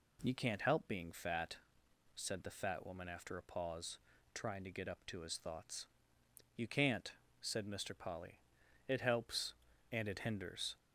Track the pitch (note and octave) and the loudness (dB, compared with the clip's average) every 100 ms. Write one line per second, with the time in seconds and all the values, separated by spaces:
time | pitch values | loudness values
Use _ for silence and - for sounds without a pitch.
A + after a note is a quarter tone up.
0 | _ - A#2+ C3 B2+ G2+ - D#3 - G2+ | _ -2 0 2 2 4 4 4 4 -2
1 | E2+ - F2 E2+ E2+ - - - _ _ | -2 -4 0 0 0 -6 -14 -20 _ _
2 | - - - F#2+ F2 - G2+ F2+ F#2 F#2 | -16 -6 -2 -2 -4 -2 0 0 -4 -6
3 | F2+ E2+ - F2+ - F2+ E2+ E2 - - | -6 -6 -6 -6 -4 -2 0 -2 -6 -8
4 | - - - - A#2 G2 F#2+ F2+ F#2+ F2+ | -16 -20 -12 -4 -2 -2 -4 -2 -2 -4
5 | - F#2+ E2 - F2 D#2+ - - - _ | -6 -6 -4 -4 -4 -6 -6 -8 -10 _
6 | _ _ _ - - - A#2 - C#3+ G#2 | _ _ _ -20 -14 -6 0 4 4 4
7 | - - - - - A2+ G#2 G2 - F#2+ | -2 -14 -20 -8 -2 0 0 -4 -4 -4
8 | - E2+ F2+ G2 - - - - - C3 | -4 -4 -6 -14 -20 -20 -20 -14 0 4
9 | B2+ A#2+ A2+ - - - - - - A#2 | 6 4 4 -2 -2 -6 -20 -20 -2 0
10 | G#2 F#2+ A#2 G#2 F2 F2+ - - _ | 0 2 2 0 -2 -2 -4 -4 _